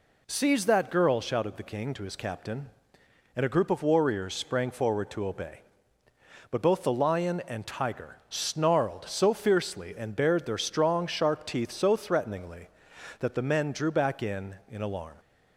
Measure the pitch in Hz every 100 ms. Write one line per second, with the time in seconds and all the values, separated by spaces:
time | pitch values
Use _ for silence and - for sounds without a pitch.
0 | _ _ - - 285 277 185 208 160 175
1 | 170 120 - 120 104 92 98 107 123 135
2 | 95 - 104 87 - 123 139 _ _ _
3 | _ _ _ - 131 147 - 180 151 160
4 | 147 101 92 - - 127 127 - 120 104
5 | 101 - 98 92 82 76 _ _ _ _
6 | _ _ _ - - 120 160 185 - 123
7 | 143 165 175 175 - 113 104 - 127 104
8 | 78 - _ - - 156 160 170 107 92
9 | - - 190 220 214 185 - - 90 104
10 | 110 104 147 170 127 107 - - 156 170
11 | 175 - 151 156 - 131 117 - 190 214
12 | - 165 113 98 90 85 87 _ _ -
13 | - - 123 - 131 151 147 131 156 156
14 | 139 135 110 98 98 95 _ 104 104 95
15 | 80 73 _ _ _